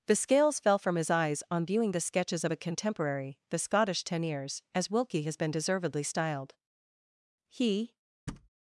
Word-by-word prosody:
The 215 - +6
scales 280 +6 +5
fell 200 -1 +5
from 185 -2 0
his 165 0 0
eyes 160 -3 +2
on 170 -1 0
viewing 210 +4 +1
the 175 -2 -1
sketches 175 0 -1
of 165 - 0
a 160 - -1
contemporary, 155 -6 -3
the 170 - -1
Scottish 190 0 +2
Teniers, 155 -6 -4
as 180 0 0
Wilkie 220 -8 0
has 155 -1 -4
been 160 +1 -2
deservedly 160 -2 -1
styled. 145 -3 -3 0.9
He 225 -1 -1
170 Hz, 160 wpm, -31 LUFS, 155-200 Hz, 0.9 s, The